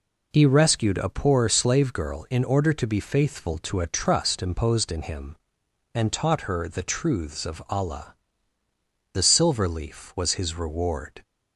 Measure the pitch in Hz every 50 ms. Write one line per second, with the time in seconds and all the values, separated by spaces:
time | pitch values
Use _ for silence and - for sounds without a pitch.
0 | _ _ _ _ _ _ - 151 151 139 127 147 156 156 - - 117 104 92 90
1 | - 95 _ - - 143 139 127 117 107 - - - 123 123 139 143 127 - -
2 | 82 71 71 76 82 _ 127 123 123 - 131 143 147 160 147 - - 107 110 101
3 | - - - 139 151 143 - - - 85 80 80 - - - 92 85 80 - -
4 | - - 160 95 - - - - - 92 87 - 117 117 117 113 110 - 87 80
5 | - - 80 71 69 69 78 _ _ _ _ _ _ _ _ _ _ _ _ 117
6 | 110 107 - - - 160 160 147 - - 92 87 85 87 - 92 90 - - -
7 | - 170 135 90 80 73 - - - 87 80 - - - 101 98 98 85 71 -
8 | - - - _ _ _ _ _ _ _ _ _ _ _ _ _ _ _ _ _
9 | _ _ _ 98 95 - - - 165 170 147 107 98 87 82 80 73 78 - -
10 | - - - - 90 87 - - 92 82 80 85 85 78 76 82 87 87 80 69
11 | 67 - _ - _ _ _ _ _ _ _